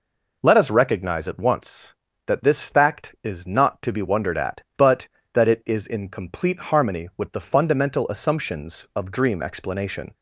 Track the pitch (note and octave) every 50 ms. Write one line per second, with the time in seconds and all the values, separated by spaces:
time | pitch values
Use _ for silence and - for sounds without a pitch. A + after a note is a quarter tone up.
0 | _ _ _ _ _ _ _ _ - D3+ G#3 A3+ E3 B2 G#2+ A2+ A#2 - A#2 F#2
1 | F#2+ F2+ E2+ D#2+ D2+ F#2 E2+ - F#2+ B2 A#2+ - - - - - - - _ _
2 | _ _ _ _ _ - G#2 - - C#3 D3+ - - - - D3 C#3+ D3+ D#3+ -
3 | - - - _ - A2 F#2+ F2 E2+ F2 F#2+ B2+ C#3 - - _ - A#2+ F#2+ G#2+
4 | G2 E2+ G2 A2 G#2 F#2 E2 D#2 C#2 - - - _ _ _ - C#3 C3 C3 B2+
5 | - _ _ _ _ _ _ A#2+ A#2 A2+ A#2 - _ - A2 G#2+ F#2+ - A#2 G#2+
6 | G2 F#2+ - - F#2 F2 - - - F3+ F3+ F3+ - - D#3 D3+ C#3 G#2 F#2 E2
7 | E2+ F2+ _ - G2+ - - G#2 - - - C3+ E3 D#3 C#3+ C3 C#3 C#3+ C3+ C3+
8 | B2 - G#2 - - D#3 D3+ D#3 - - F2 D2+ D2 D#2+ - - - _ _ G#2
9 | F#2+ F#2+ F2+ B2 C3 B2+ G#2 E2+ C#2 - - - - G2 F#2 G2 G2+ F#2+ - -
10 | C2+ - _ _